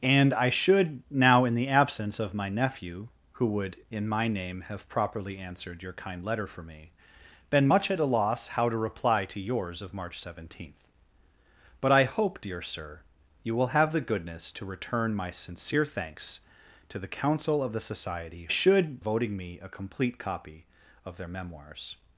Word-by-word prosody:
And 140 +1 +7
I 125 0 +3
should 175 -1 +4
now 130 -2 +8
in 120 - +1
the 120 +2 0
absence 135 -7 +3
of 110 -3 -3
my 100 -1 -3
nephew 105 -4 -3 0.3
(who 125 - 0
would 100 -4 -3
in 105 -1 -4
my 110 +1 0
name 90 -4 -4
have 100 -1 -11
properly 100 -2 -3
answered 90 -1 -10
your 90 0 -9
kind 90 -1 -10
letter 110 -2 -2
for 90 - -14
me) 80 0 -18 0.6
been 140 -1 +6
much 195 +7 +5
at 190 -4 0
a - - +4
loss 115 -3 +1
how 120 0 +1
to 115 - -2
reply 110 -1 +1
to 100 +1 -9
yours 95 -5 -4
of 100 0 -12
March 90 -2 -8
seventeenth. 85 -2 -13 1.0
But 135 - +2
I 135 -1 +9
hope, 200 +7 -1
dear 90 -4 -8
Sir, 75 -3 -8 0.4
you 115 0 -3
will 130 0 +2
have 155 +3 +4
the 165 -1 +1
goodness 85 -9 -5
to - - -9
return 110 +4 -3
my 90 -3 -5
sincere 145 - -1
thanks 95 - -7 0.5
to - - -8
the - - -9
Council 150 +1 0
of 125 -4 -3
the 110 - -3
Society 85 -5 -4
should 180 -9 +4
voting 110 -2 -2
me 90 -1 -11
a 95 - -12
complete 105 +7 -4
copy 80 +2 -8 0.4
of 90 -2 -11
their 90 -2 -10
Memoirs. 85 -5 -11
105 Hz, 180 wpm, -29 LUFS, 90-130 Hz, 1.0 s, I